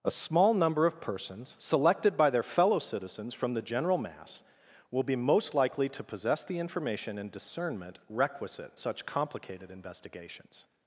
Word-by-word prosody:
A - - +1
small 185 +8 +4
number 160 -3 +4
of 165 -1 -4
persons, 100 - -7
selected 170 +7 +3
by 150 -2 +6
their 120 -2 +3
fellow 180 - +4
citizens 105 - -7
from 125 0 -2
the 115 - -1
general 150 +12 0
mass, - - -11 0.5
will 130 +1 0
be 135 -1 0
most 130 - +2
likely 135 0 +2
to 135 - -9
possess 155 - -2
the 185 -2 -5
information 150 - -4
and 100 0 -8
discernment 105 - -7
requisite 135 +5 -3
such - - -5
complicated 95 0 -5
investigations. 95 0 -14
135 Hz, 155 wpm, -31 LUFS, 110-170 Hz, 0.5 s, by